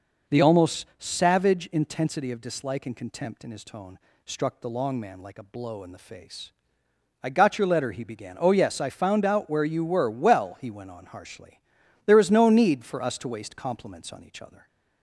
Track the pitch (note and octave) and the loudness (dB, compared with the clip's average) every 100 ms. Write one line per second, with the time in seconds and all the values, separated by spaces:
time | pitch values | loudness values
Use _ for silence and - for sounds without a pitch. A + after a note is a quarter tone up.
0 | _ _ _ C#3+ C#3+ E3+ E3 - - _ | _ _ _ 4 6 6 4 -2 -14 _
1 | - - F3 F#3 G3 F3+ E3 D#3 D3+ - | -10 0 2 2 2 0 -2 -4 -4 -4
2 | D#3 - C3 A#2+ A#2+ - C3+ C#3 C3 A2+ | -4 -4 -8 -10 -12 -10 -8 -8 -8 -10
3 | A#2 - B2 G#2 A#2+ G#2+ - A2 F#2 F#2+ | -12 -10 -12 -12 -16 -16 -16 -16 -16 -20
4 | _ _ - - C3+ _ B2 A#2 C3+ C3 | _ _ -16 -6 -6 _ -10 -6 -4 -6
5 | G2+ F#2+ G2 G2 G2+ A#2+ A#2+ G#2+ F#2 F2+ | -10 -14 -18 -18 -18 -12 -10 -12 -14 -20
6 | - F#2+ - - - _ _ _ _ _ | -20 -20 -18 -18 -20 _ _ _ _ _
7 | _ _ C3 C3+ G3+ - F#3+ E3+ B2+ F#2+ | _ _ -6 4 4 4 0 0 0 -8
8 | A2+ A2+ F#2+ F2+ F3 G3 C3 - C#3 - | -12 -14 -16 0 2 4 2 0 -8 -2
9 | F#3 G#3+ G3 G#3 - D3+ D3+ D#3+ E3 F3+ | 0 2 2 -2 -2 -2 0 -2 0 0
10 | B2 A2+ F#3 F#3 F#2+ - B2+ G2+ F#2+ F2 | 0 2 4 4 2 -8 -12 -12 -16 -18
11 | - G#2+ - - - _ _ _ _ _ | -16 -16 -16 -20 -20 _ _ _ _ _
12 | - G#3+ F3+ G#3+ A#3 A3 A3 C3 - C3 | 6 6 8 6 8 6 6 2 -4 -6
13 | B2 - C3 A2+ G#2+ - C3 A#2+ G#2+ F2 | -6 -6 -8 -8 -10 -10 -8 -8 -12 -16
14 | - - F2 - - - _ _ _ _ | -16 -18 -20 -18 -18 -20 _ _ _ _